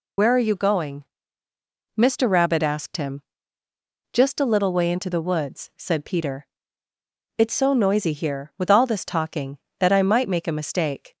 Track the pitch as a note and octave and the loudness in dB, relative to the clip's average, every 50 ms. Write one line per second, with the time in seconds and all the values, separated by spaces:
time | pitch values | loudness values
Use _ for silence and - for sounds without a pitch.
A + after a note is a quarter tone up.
0 | _ _ _ - G#3 A#3 B3 B3+ A#3 G#3+ G#3 F3+ - G3 G#3 F3+ D#3 C#3+ C#3 C#3+ | _ _ _ 0 2 4 4 4 2 2 0 2 2 0 2 0 -2 -4 -8 -10
1 | - _ _ _ _ _ _ _ _ _ _ _ _ _ _ _ _ _ _ - | -14 _ _ _ _ _ _ _ _ _ _ _ _ _ _ _ _ _ _ 2
2 | A3 C4+ - - C4 G#3+ F#3+ F3 E3+ D#3+ E3 D#3 D#3 D3 D3 D3+ - - - - | 2 2 2 0 0 2 4 4 4 4 2 0 0 0 -2 -4 -8 -10 -8 -6
3 | D3 C#3 C#3 C#3+ _ _ _ _ _ _ _ _ _ _ _ _ _ _ _ _ | -6 -6 -6 -10 _ _ _ _ _ _ _ _ _ _ _ _ _ _ _ _
4 | _ _ - - C4 C4+ - - C#4+ B3 A3 G#3 G3+ F#3+ F3+ F3+ F3 F3 F3 F3 | _ _ 2 2 2 2 2 -2 0 0 2 2 2 0 0 0 0 0 -2 -2
5 | - F#3+ F3 E3+ D#3+ F3+ F3+ E3 D3 C3+ - - - - _ - - - E3+ D#3 | -4 -2 -4 -2 -2 0 -2 -2 -2 -4 -8 -14 -18 -20 _ -20 -4 -2 -2 -2
6 | - - - E3+ D#3 C#3+ C3+ C#3 - _ _ _ _ _ _ _ _ _ _ _ | -2 -4 -4 -2 -2 -4 -6 -8 -12 _ _ _ _ _ _ _ _ _ _ _
7 | _ _ _ _ _ _ _ - A3+ A3 - - C4+ C4+ C#4 B3 G#3 F#3+ G3+ G#3+ | _ _ _ _ _ _ _ -2 0 0 0 -2 0 0 2 2 2 2 0 0
8 | - E3+ D3+ C#3+ E3 D3 C#3 C#3 C#3+ - _ - C#3+ - G3 A3+ C4 B3+ A3+ F#3+ | 0 -2 -4 -2 -4 -4 -4 -6 -8 -12 _ -6 2 4 4 4 4 2 -2 -6
9 | - - - E3+ D#3+ D#3 - D#3 C#3 C3+ C#3 _ _ _ _ _ F#3+ F3+ G3 G3 | -6 -4 -4 -4 -4 -4 -6 -8 -8 -8 -10 _ _ _ _ _ 0 2 4 4
10 | F#3+ F#3+ G#3+ B3 C4 - F#3+ E3+ - E3 D#3 D3+ D3 - - F3+ E3 D3 C#3 - | 4 2 2 0 0 -2 -4 -4 -2 -4 -6 -4 -6 -4 -4 -4 -2 -2 -4 -8
11 | _ - _ _ | _ -20 _ _